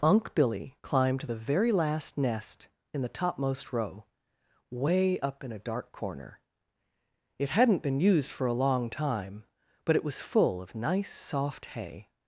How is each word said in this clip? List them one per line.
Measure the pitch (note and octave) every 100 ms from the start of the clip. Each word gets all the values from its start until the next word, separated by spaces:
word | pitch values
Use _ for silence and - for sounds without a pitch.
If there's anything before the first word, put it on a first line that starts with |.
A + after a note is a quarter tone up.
Unc' | D#3 G#3+ -
Billy | - B2+ G2+ B2+ _
climbed | - C#3 C3 C3
to |
the | A#2
very | A2+ A2+ D3+ A#3+
last | G3 D3+ D3+ - -
nest | C3 A2 - - - _ _
in | C#3
the | B2+
topmost | - F3+ - C3+ C3 -
row, | A#2+ G#2 G2 - _ _ _ _ _ _
way | B2 C#3+ F#3 F#3 F3+
up | C#3 -
in | B2+
a | A2
dark | A#2 A#2 -
corner. | - G#2 D2 A#1 - _ _ _ _ _ _ _ _ _ -
It | C#3
hadn't | D3+ B3 F3
been | C#3+ C3+
used | F#3+ F3 C3+
for | - B2+
a |
long | A#2+ C3+ B2+ A#2
time, | - D3 A2+ F#2+ G#2 - _ _ _
but | -
it | D#3
was | D3+ -
full | - A3+ D3 F2+
of | F#2+
nice, | A2+ A#2+ F#3+ G3
soft | - - C#3 C#3+ - -
hay. | B2 F#2 D#2+ - _